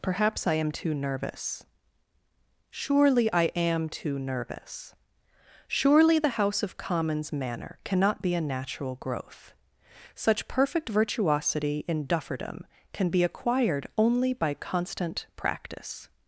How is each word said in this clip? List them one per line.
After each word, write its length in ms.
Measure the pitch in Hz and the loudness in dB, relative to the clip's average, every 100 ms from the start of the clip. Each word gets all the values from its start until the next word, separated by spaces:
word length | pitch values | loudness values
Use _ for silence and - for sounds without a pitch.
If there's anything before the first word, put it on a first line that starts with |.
Perhaps 460 | - 180 214 220 180 | -2 0 0 0 0
I 80 | |
am 160 | 156 156 | 2 0
too 240 | - 160 | -2 -4
nervous. 680 | 147 139 135 - - - - - _ _ _ _ _ _ _ _ _ _ | -2 -2 -4 -6 -6 -10 -10 -14 _ _ _ _ _ _ _ _ _ _
Surely 600 | - - 285 285 247 220 | -12 2 6 6 6 4
I 120 | 175 170 | 2 2
am 320 | 175 170 165 160 | 2 2 2 -2
too 300 | - 156 139 | -4 -4 -2
nervous. 800 | 135 131 120 - - - - _ _ _ _ _ _ - _ | -2 -4 -4 -10 -12 -16 -16 _ _ _ _ _ _ -20 _
Surely 500 | - 277 294 330 320 | 0 6 8 6 4
the 220 | 294 - | 2 0
House 260 | 202 - | 0 0
of 140 | 190 - | -4 -6
Commons 560 | - 170 160 151 151 | -4 0 0 -2 -2
manner 460 | 143 131 127 - - | -4 -4 -6 -8 -12
cannot 380 | - 185 196 - | -2 2 2 2
be 120 | 185 | -2
a 80 | 175 | 0
natural 540 | 151 131 131 - 131 | -2 -4 -6 -6 -6
growth. 580 | 131 131 123 - - - _ _ _ _ - - | -6 -4 -6 -8 -18 -20 _ _ _ _ -20 -20
Such 320 | - - 208 - | -2 0 0 -2
perfect 400 | - 269 330 302 | 0 2 0 0
virtuosity 960 | 202 226 - 180 147 - 151 147 147 - | 0 0 0 2 2 0 -2 -2 -2 -2
in 200 | 160 139 | -2 0
dufferdom 540 | 165 - 139 - - - _ _ | -2 -2 -6 -6 -10 -14 _ _
can 160 | - 180 | -2 0
be 160 | 175 | 2
acquired 600 | 175 - 233 254 233 143 - - | 0 0 -2 0 2 0 -2 2
only 360 | 226 247 254 | 4 4 0
by 200 | 254 151 | 0 -2
constant 720 | 147 - 180 180 - 175 - - | -2 -4 -2 -2 -4 -4 -4 -12
practice. 720 | - - - - - - - - _ | -4 -4 -4 -10 -14 -12 -16 -18 _